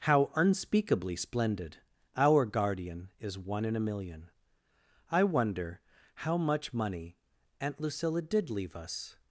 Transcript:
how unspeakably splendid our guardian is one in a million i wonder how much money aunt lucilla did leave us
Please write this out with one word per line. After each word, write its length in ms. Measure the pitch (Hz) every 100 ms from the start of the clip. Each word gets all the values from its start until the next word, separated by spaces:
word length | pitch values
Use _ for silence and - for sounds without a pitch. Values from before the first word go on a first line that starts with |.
how 260 | - 147 139
unspeakably 800 | - 185 190 - 208 214 104 90
splendid 640 | 87 - 120 113 98 82 - _ _ _ -
our 300 | 143 151 113
guardian 600 | 110 101 95 87 87 92 _
is 180 | 107 95
one 280 | 92 104
in 100 | 113
a 40 | 113
million 520 | 110 104 92 80 85 _ _ _ _ _ _ _ _
i 120 | 170
wonder 580 | 196 151 110 90 85 87 _ _ _
how 220 | - 156 175
much 360 | 156 151 -
money 440 | 120 107 87 82 - _ _ _ _
aunt 200 | 143 143
lucilla 440 | 151 - 165 165
did 260 | 160 214 165
leave 260 | 101 92
us 420 | 87 80 - - - _